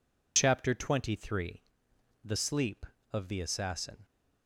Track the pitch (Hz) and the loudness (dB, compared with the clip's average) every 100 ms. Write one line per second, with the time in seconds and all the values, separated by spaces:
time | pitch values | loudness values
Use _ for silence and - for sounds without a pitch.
0 | _ _ _ - 135 127 - 123 - 139 | _ _ _ 4 6 4 2 0 0 0
1 | - 107 - 101 85 - _ _ _ _ | 0 -4 -2 -2 -2 -8 _ _ _ _
2 | _ _ 104 107 - 147 123 - - _ | _ _ -4 -2 0 0 0 -2 -14 _
3 | _ 110 95 98 82 - 95 87 - - | _ -6 -4 -4 -2 -2 -4 -4 -8 -12
4 | - _ _ _ | -20 _ _ _